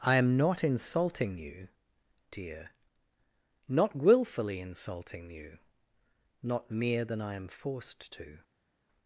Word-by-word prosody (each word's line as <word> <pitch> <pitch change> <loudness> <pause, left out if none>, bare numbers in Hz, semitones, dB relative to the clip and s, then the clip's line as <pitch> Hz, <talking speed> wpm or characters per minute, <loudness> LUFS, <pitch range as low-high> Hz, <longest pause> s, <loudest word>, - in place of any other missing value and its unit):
I 130 0 +5
am 125 -1 +5
not 165 +6 +2
insulting 135 - 0
you, 85 +4 -14 0.6
dear - - -12 1.0
not 165 +6 +3
wilfully 140 - +4
insulting 90 -1 -9
you 80 0 -16 0.9
not 120 -1 -4
mere 120 +1 0
than 115 -1 -6
I 105 -1 -7
am 95 -1 -11
forced 130 +5 -8
to. 75 0 -15
120 Hz, 115 wpm, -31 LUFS, 90-135 Hz, 1.0 s, I